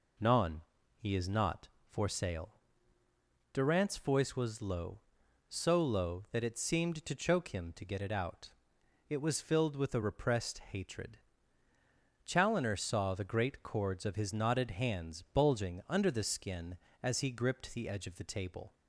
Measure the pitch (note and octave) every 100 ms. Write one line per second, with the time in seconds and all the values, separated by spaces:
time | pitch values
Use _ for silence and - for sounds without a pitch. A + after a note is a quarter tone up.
0 | _ _ G#2+ B2 F2 D#2 - _ _ _
1 | G#2+ G2 F2+ G#2 F#2+ - - _ _ -
2 | G2+ - F#2+ E2 E2+ _ _ _ _ _
3 | _ _ _ _ _ - C3+ E3+ G3 -
4 | - C#3 C3 - A#2+ A2 G2+ F2 E2+ F#2+
5 | _ _ _ _ _ - - F3 D#3 G2+
6 | F2 F2 G#2 A#2 A#2 - - E3 E3+ D#3
7 | - C#3 - F3 - F#2+ E2+ - F#2+ G2
8 | G2 G#2 F2 - - _ _ _ _ _
9 | _ D3 D#3 C3+ - D#3+ D#3+ C#3 C#3 B2
10 | G#2 - - A#2 - - - G2+ F2+ -
11 | A#2 A2+ _ _ _ _ _ _ _ _
12 | _ _ - E3+ G3+ G#3+ A#2+ G2 - A2
13 | F#2+ F#2+ G2 A2+ B2+ - - A2+ G2 F#2
14 | G#2+ G#2 G#2 A2 A2 B2 A#2+ F2+ B2+ F#2+
15 | E2 E2 - C#3 D3 A#2 F#2 F2+ - F3+
16 | G3 A#2 G2 - G2+ F2+ E2+ F#2 _ _
17 | B2 A#2+ C3+ A#2 B2 B2+ - A#2+ A2+ G2+
18 | G2 - - G#2 F#2 - G2 _